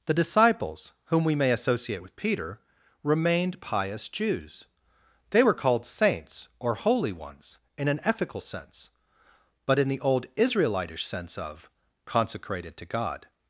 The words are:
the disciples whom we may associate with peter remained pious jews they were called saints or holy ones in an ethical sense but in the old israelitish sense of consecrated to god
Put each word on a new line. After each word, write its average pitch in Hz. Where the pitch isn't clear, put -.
the 160
disciples 170
whom 165
we 156
may 135
associate 113
with 92
peter 98
remained 170
pious 101
jews 160
they 233
were 269
called 120
saints -
or 117
holy 196
ones 73
in 143
an 143
ethical 180
sense -
but 135
in 135
the 135
old 131
israelitish 120
sense 87
of 78
consecrated 98
to 87
god 95